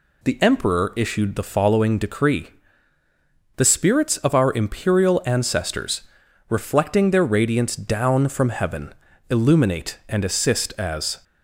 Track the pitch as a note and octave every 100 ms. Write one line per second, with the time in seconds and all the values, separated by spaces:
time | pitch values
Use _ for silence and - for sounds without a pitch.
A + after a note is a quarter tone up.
0 | _ _ B2+ - G3+ C4 G#2 F2 G2+ -
1 | A2 - G2+ G2 - G#2 G#2 A2 A2 G#2+
2 | G#2 - D3 G2+ D2 _ _ _ _ _
3 | _ _ _ _ _ - C3 - E3+ C#4
4 | D4+ - C#3 C3+ C3 B2 G#2+ - F#3 F#3
5 | F#3 F3+ - B2 B2 F2 - - - -
6 | - _ _ _ _ A2+ - C#3 D#3 G3+
7 | G3 F#3 D3+ G#2 A2+ A#2 A#2+ - G2+ G#2+
8 | B2+ C3 C#3 - B2+ - F#2 E2 D2 -
9 | _ _ _ A#2 A#2 E3 A2 E2+ - -
10 | - G#2+ F#2+ - - A2+ - - F#2 D#2
11 | - - _ _